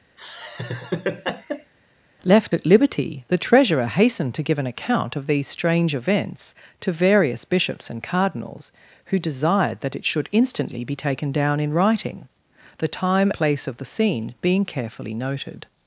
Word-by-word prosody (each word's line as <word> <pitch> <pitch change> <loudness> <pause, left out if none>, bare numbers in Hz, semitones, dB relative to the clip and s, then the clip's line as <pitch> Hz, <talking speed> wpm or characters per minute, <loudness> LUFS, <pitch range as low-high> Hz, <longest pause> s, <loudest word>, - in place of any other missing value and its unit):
Left 205 -1 +5
at 170 - -1
liberty 170 - +4
the 180 - +2
treasurer 180 - +5
hastened 200 - +2
to 155 - -4
give 155 +1 0
an 145 - -2
account 170 - -2
of 145 -1 -6
these 145 -3 0
strange 170 0 +1
events 140 - -2 0.2
to 195 - -2
various 180 - +3
bishops 185 -1 -1
and 115 - -9
cardinals, 185 +9 -3 0.4
who 195 - 0
desired 165 +4 0
that 135 -2 -4
it - - -9
should 150 -3 0
instantly 220 - 0
be 140 +3 -5
taken 140 0 -3
down 145 +1 +1
in 150 0 -2
writing, 205 +6 0 0.5
the 160 - 0
time 190 +5 +1
place 150 -3 0
of 130 -3 -7
the 135 - -10
scene 145 - -2
being 185 +3 +2
carefully 115 - -7
noted. 135 +4 -7
160 Hz, 145 wpm, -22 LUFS, 135-195 Hz, 0.5 s, Left